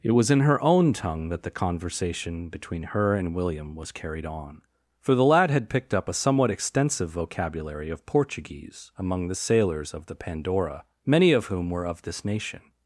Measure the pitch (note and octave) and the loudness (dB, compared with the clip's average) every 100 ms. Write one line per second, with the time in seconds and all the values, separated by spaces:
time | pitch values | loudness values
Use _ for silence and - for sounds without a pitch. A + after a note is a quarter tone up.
0 | A2 A#2+ A#2 C#3 D3 C#3+ C#3+ F3+ E3+ A2 | 6 4 6 6 6 4 4 6 4 2
1 | F2+ D#2+ D#2+ E2+ - - F#2 E2+ F2 - | -2 -4 -4 -4 -6 -2 -2 -2 -4 -4
2 | F2 E2+ E2+ E2+ E2+ E2+ - E2+ E2 G#2 | -4 -4 -8 -8 -8 -12 -8 -8 -4 0
3 | G#2 G2+ F2 F2 F2+ D#2 D2+ D#2 D#2 - | 2 2 0 0 -2 -2 -8 -12 -12 -10
4 | E2 D#2 D#2 D#2 C#2+ D2+ _ _ _ _ | -8 -6 -8 -8 -10 -16 _ _ _ _
5 | - B2+ C3 D#3+ F3+ C#3 A2 C3 - G2 | 2 4 6 6 4 0 0 -4 0 -2
6 | F#2 F#2 C#3 C3+ B2 G2 - C3+ C#3+ - | -2 -2 2 4 2 0 -2 0 0 -2
7 | E2+ E2+ E2 - E2+ D#2+ D#2 D2+ D#2 D#2+ | -4 -4 -6 -4 -6 -6 -8 -8 -8 -10
8 | - D3 C#3+ - - A#2+ - - - - | 0 0 0 -6 -12 -14 -16 -18 -20 -8
9 | F#2 F#2 F2 F#2 - A2+ G2 D2+ D2+ D#2 | -4 -2 -2 -4 2 4 4 -2 -8 -12
10 | - - - D#2+ D2+ F#2+ E2+ C#2+ - _ | -12 -12 -8 -6 -2 -2 -2 -6 -16 _
11 | - D#3 F#3 C3 - F#2 F2 F2 F2 E2 | 0 4 6 4 0 -4 -2 -2 -4 -6
12 | - - G#2 G#2+ - F2 _ _ | -8 -8 -4 -4 -6 -14 _ _